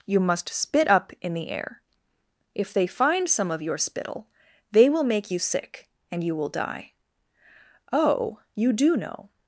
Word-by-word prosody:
You 200 0 +2
must 175 -1 0
spit 310 +2 +1
up 195 -2 +4
in 175 -1 -5
the 165 -1 -6
air. - - -8 0.7
If 200 -1 -5
they 190 -3 +2
find 315 - +1
some 200 - +3
of 160 -1 -4
your 160 +1 -4
spittle, - - -4 0.4
they 225 +5 +8
will 315 +1 +1
make 210 -6 -1
you 180 -1 -2
sick, 180 - -4 0.2
and 175 -1 -4
you 165 -1 -2
will 150 -2 -3
die. - - -6 1.0
Oh, 295 -8 +1 0.2
you 240 +4 +2
do 295 +8 +3
know." 200 -2 -9
200 Hz, 170 wpm, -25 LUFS, 175-260 Hz, 1.0 s, they